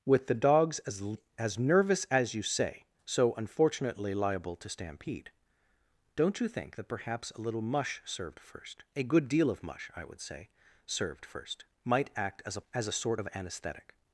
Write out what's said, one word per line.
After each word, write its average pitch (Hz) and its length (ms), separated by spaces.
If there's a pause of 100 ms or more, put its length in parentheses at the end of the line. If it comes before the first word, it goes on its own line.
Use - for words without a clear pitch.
"With 135 220
the 127 60
dogs 147 460
as 98 220 (360)
as 113 220
nervous 185 500
as 127 240
you 107 80
say, - 420 (200)
so 120 300
unfortunately 110 800
liable 95 420
to - 140
stampede? 85 600 (840)
Don't 180 240
you 233 80
think - 300
that 104 120
perhaps 117 440
a - 100
little 113 200
mush 131 440
served - 340
first, - 440 (120)
a 143 80
good 139 240
deal 147 220
of 92 140
mush - 320
I 82 80
would - 180
say, - 280 (360)
served 82 400
first, - 400 (180)
might 123 320
act 98 300
as 101 120
a - 60 (100)
as 117 140
a 104 40
sort 113 300
of 101 140
anesthetic?... - 600 (180)